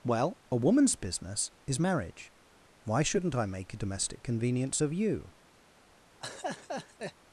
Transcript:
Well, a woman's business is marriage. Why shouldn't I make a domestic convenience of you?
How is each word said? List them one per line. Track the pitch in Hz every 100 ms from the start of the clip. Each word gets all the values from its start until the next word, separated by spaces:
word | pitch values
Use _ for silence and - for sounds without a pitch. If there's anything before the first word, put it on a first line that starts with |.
Well, | 123 117 147 247 -
a |
woman's | 123 131 262 277
business | - 92 - 85 110 - - -
is | 135
marriage. | 180 170 87 - - - - - - - 107
Why | 117
shouldn't | 156 202 180 123
I |
make | 104 92 95
a | -
domestic | 104 98 - -
convenience | - 117 120 123 131 -
of | 151
you? | 170 214 113 - - - - - - - - - - - - 311 - - 226 - - 214 - -